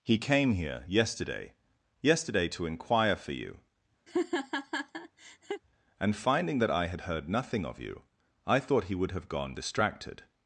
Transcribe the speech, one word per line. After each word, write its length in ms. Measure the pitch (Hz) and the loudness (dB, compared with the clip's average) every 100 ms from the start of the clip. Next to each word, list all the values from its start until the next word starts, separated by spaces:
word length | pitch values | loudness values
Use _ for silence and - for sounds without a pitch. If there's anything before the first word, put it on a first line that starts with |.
He 140 | - 113 | 2 2
came 360 | - 143 139 | 4 4 4
here 320 | 95 76 62 78 | 2 -2 -6 2
yesterday 640 | 101 110 - 67 53 50 _ _ _ _ _ | 2 2 -2 -6 -6 -10 _ _ _ _ _
yesterday 460 | 131 160 - 104 85 | 2 4 2 2 0
to 160 | - 82 | -2 -6
inquire 520 | 80 - 117 110 90 | -6 0 2 4 2
for 160 | - | -2
you, 240 | 65 50 - _ _ _ _ - 359 - 311 269 285 277 302 - 330 339 _ - - - 403 _ _ _ _ | -8 -8 -12 _ _ _ _ -4 -2 0 -4 -4 -8 -6 -8 -8 -14 -16 _ -20 -20 -10 -10 _ _ _ _
and 160 | 101 104 | -2 0
finding 400 | - 143 175 139 | 2 2 2 2
that 140 | 110 | 2
I 160 | 80 87 | 2 0
had 140 | 90 | -4
heard 300 | 90 80 73 | -4 -4 -2
nothing 360 | 110 - 117 | -2 -2 -4
of 160 | 69 58 | -4 -8
you, 220 | 53 50 _ _ _ _ - | -10 -12 _ _ _ _ 0
I 140 | 127 | 0
thought 240 | - 135 | 4 2
he 100 | 90 | 2
would 160 | 92 90 | 0 0
have 160 | 90 - | -2 -4
gone 280 | 76 69 | -4 -4
distracted. 720 | 65 - - 107 - - - - _ | -6 -4 0 0 0 -14 -14 -20 _